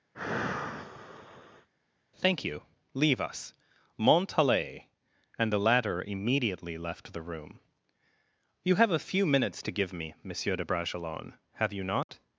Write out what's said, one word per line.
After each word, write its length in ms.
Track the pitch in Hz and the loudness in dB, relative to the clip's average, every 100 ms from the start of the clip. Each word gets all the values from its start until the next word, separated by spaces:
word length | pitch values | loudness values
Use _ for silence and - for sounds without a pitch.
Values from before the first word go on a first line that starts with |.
| _ - - - - - - - - - - - - - - - _ _ _ _ _ _ | _ -10 -4 -2 -2 -4 -6 -10 -12 -16 -18 -18 -18 -20 -20 -20 _ _ _ _ _ _
"Thank 280 | 185 180 | 0 2
you; 180 | 90 73 - _ _ | -4 -6 -12 _ _
leave 280 | 131 151 110 | 2 4 4
us, 320 | 85 - - _ _ _ _ - | 0 -6 -14 _ _ _ _ 2
Montalais," 920 | 113 165 185 - 139 104 73 - - _ _ _ _ - | 6 6 4 2 4 4 0 -10 -18 _ _ _ _ -2
and 140 | 110 | 2
the 60 | 101 | 4
latter 440 | 104 123 113 87 | 4 4 2 -2
immediately 760 | 90 98 107 135 117 92 85 82 | -4 -2 0 2 0 -4 -6 -6
left 340 | 85 85 - | -6 -8 -10
the 80 | 87 | -10
room. 360 | 82 80 76 - _ _ _ _ _ _ _ _ _ _ | -8 -8 -10 -18 _ _ _ _ _ _ _ _ _ _
"You 140 | 180 180 | 0 4
have 140 | 220 | 4
a 80 | 160 | 2
few 280 | - 185 180 | 0 0 4
minutes 340 | 139 113 - | 4 2 -2
to 80 | - | -6
give 220 | 92 92 | -2 -2
me, 220 | 87 80 - | -2 -8 -10
Monsieur 340 | 95 90 101 90 | -10 -4 -2 -2
de 80 | |
Bragelonne, 720 | 85 90 85 87 82 80 90 - _ | -2 -2 -2 -6 -6 -6 -10 -16 _
have 180 | - 107 | -4 -2
you 120 | 101 | -2
not?" 340 | 95 107 151 - _ | -2 -2 -2 -12 _